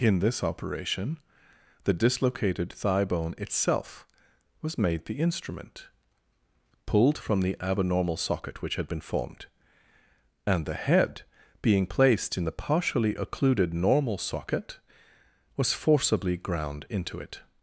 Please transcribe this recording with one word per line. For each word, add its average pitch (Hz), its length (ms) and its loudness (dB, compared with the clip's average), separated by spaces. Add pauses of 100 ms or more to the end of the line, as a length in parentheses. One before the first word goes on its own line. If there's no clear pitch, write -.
In 107 160 6
this 101 260 0
operation, 85 760 -4 (640)
the 98 100 2
dislocated 104 800 0
thigh 98 320 2
bone 85 320 -2
itself - 720 -4 (520)
was 160 160 -6
made 85 300 0
the 120 140 -6
instrument, - 680 -4 (1000)
pulled 123 320 4
from 98 240 -2
the 92 180 0
abnormal 90 560 0
socket - 480 -6
which 82 140 -4
had 85 100 -4
been 82 140 -6
formed, - 460 -6 (1000)
and 90 180 2
the 78 100 -4
head, - 480 0 (380)
being 98 240 4
placed - 520 2
in 87 80 0
the 82 80 -2
partially 143 640 0
occluded 104 560 0
normal 107 440 2
socket, - 640 -6 (760)
was - 160 0
forcibly 98 640 2
ground 76 520 -4
into 92 300 -4
it. - 220 -14 (220)